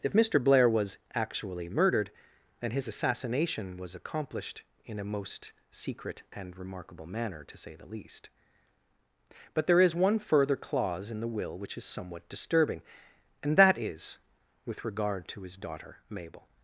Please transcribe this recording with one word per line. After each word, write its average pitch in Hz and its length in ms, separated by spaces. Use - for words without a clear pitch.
If 131 120
Mister 214 240
Blair 131 280
was 110 300
actually 92 560
murdered, 123 400
then 117 120
his 127 160
assassination 117 880
was 90 160
accomplished - 680
in 107 160
a 101 40
most 101 500
secret - 540
and 92 240
remarkable 90 480
manner, 92 380
to - 140
say 80 180
the 76 100
least. 95 440
But 156 140
there 175 140
is 180 140
one 190 240
further 139 380
clause 104 560
in 107 80
the 117 80
will 92 300
which 101 180
is 117 80
somewhat 87 460
disturbing, 120 520
and 151 140
that 190 200
is 92 420
with - 180
regard 101 460
to 101 120
his 92 160
daughter 80 400
Mabel. 85 420